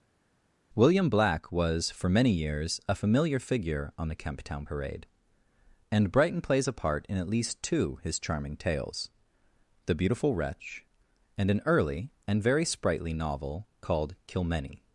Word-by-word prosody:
William 175 -2 +6
Black 105 -8 +2
was 85 -1 +1
for 90 - -3
many 115 +7 +6
years 80 -2 -1
a 100 - +3
familiar 130 - +3
figure 80 - -3
on 80 -1 -4
the 80 - -5
Kemp - - -8
Town 70 +1 -9
parade, 70 -2 -7 0.9
and 105 -4 +3
Brighton 170 +2 +4
plays 135 -3 +2
a - - 0
part 75 -2 -2
in 100 - -3
at 90 0 -3
least 115 +1 -1
two - - -1
his - - -2
charming 75 0 -4
tales - - -3 0.8
The - - +2
Beautiful - - +1
Wretch, - - -6 0.5
and 100 0 +2
an 105 - +2
early 135 - +2
and 105 +1 +1
very 135 +9 +4
sprightly 85 - -1
novel 75 - -5
called 85 0 -2
Kilmeny. 85 -6 -4
90 Hz, 155 wpm, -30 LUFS, 75-120 Hz, 0.9 s, William